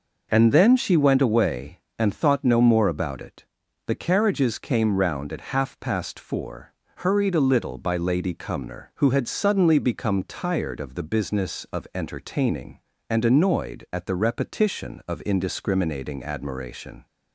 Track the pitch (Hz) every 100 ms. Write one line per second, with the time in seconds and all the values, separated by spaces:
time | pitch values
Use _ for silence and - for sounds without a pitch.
0 | _ _ _ 113 113 135 214 254 - 170
1 | 139 135 127 113 92 64 69 - _ -
2 | 110 - 156 139 131 120 120 110 101 76
3 | 78 67 - - _ _ _ _ - 113
4 | - 190 220 135 127 - - 117 110 95
5 | 92 71 71 76 - 135 135 - 131 98
6 | - - - 107 60 58 - _ _ -
7 | 180 202 202 165 135 127 73 64 90 87
8 | 87 90 90 85 - 80 60 76 - _
9 | 139 139 123 - 202 196 170 156 120 -
10 | 113 98 - - 175 160 73 62 69 69
11 | 80 110 98 104 92 - - 87 - 92
12 | 85 73 - - 131 73 55 - _ _
13 | _ 113 117 135 190 120 62 57 - 90
14 | - 92 110 - 123 - 214 - 62 53
15 | - 80 - 98 90 - - 95 85 69
16 | 67 67 71 73 71 65 64 - 67 55
17 | - _ _